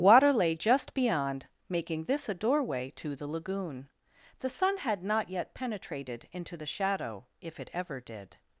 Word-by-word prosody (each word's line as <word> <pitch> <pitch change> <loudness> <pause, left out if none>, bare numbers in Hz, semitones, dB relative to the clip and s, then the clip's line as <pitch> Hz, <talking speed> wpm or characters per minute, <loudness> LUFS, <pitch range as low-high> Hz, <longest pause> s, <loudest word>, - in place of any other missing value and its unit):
Water 250 +10 +11
lay 170 -9 +4
just 240 - +3
beyond, 140 - +1 0.2
making 165 -2 -2
this 280 - 0
a 205 - 0
doorway 215 - +1
to 145 -2 -5
the 145 +1 -7
lagoon. 165 -4 -4 0.5
The 260 - -1
sun 380 +7 +2
had 215 - -1
not 215 +1 +1
yet 185 -2 -4
penetrated 140 - -6
into 175 -1 -7
the 155 - -8
shadow, 150 - -1
if 165 -3 -10
it - - -8
ever 170 -7 -4
did. 110 -5 -12
180 Hz, 165 wpm, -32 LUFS, 145-220 Hz, 0.5 s, Water